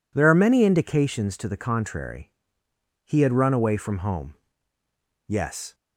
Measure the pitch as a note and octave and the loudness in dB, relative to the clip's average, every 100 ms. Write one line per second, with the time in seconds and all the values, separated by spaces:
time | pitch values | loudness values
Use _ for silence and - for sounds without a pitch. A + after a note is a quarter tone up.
0 | _ C3 D3+ E3 G#3 C4 G#3 F3 - D3+ | _ 2 4 6 4 4 4 2 2 0
1 | C#3+ - G2+ - G#2 G2 - A#2 G#2+ D2+ | 0 -2 -6 -4 -8 -8 -4 -4 -4 -8
2 | B1+ B1 - _ _ _ _ _ _ _ | -10 -14 -18 _ _ _ _ _ _ _
3 | _ D3+ C3+ B2 C3 C3 A2+ G#2 - G2 | _ 2 2 2 2 2 0 -2 -4 -4
4 | G2+ F2 C#2 - _ _ _ _ _ _ | -4 -6 -8 -18 _ _ _ _ _ _
5 | _ _ - G#2 D2+ - - _ _ | _ _ -8 -6 -6 -8 -16 _ _